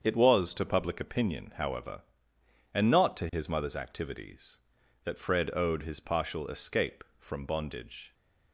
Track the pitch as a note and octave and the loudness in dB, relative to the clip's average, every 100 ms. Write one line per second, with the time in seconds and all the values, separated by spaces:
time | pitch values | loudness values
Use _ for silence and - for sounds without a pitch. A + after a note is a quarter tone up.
0 | A2 A2+ B2 A2+ F2 - F#2 F#2+ F2 - | 2 6 8 8 4 -2 0 2 0 -6
1 | - B2+ A2 C2 G1+ - C#2+ B1+ A#1 G1+ | -4 0 0 -2 -10 -6 -4 -4 -8 -14
2 | _ _ _ _ _ _ _ G#2 G#2+ D#3+ | _ _ _ _ _ _ _ 2 6 6
3 | F#3 - E2+ E2 D2+ D#2+ D2 D2 B1+ - | 4 0 -4 -4 -2 -2 -2 -6 -8 -8
4 | D2+ B1 G1+ - - - _ _ _ _ | -6 -6 -12 -14 -16 -16 _ _ _ _
5 | - - - F2+ D#2+ - F2 D#2+ D#2 D2+ | -10 -8 0 0 2 0 0 0 -4 -10
6 | - E2 - E2 C#2+ - - A#2 E2 - | -2 -2 -2 -6 -6 -6 -2 0 -2 -4
7 | - _ - C#2+ C#2 D#2+ D2+ A#1+ A#1 - | -20 _ -10 -8 -4 -4 -4 -10 -12 -18
8 | - _ _ _ _ | -20 _ _ _ _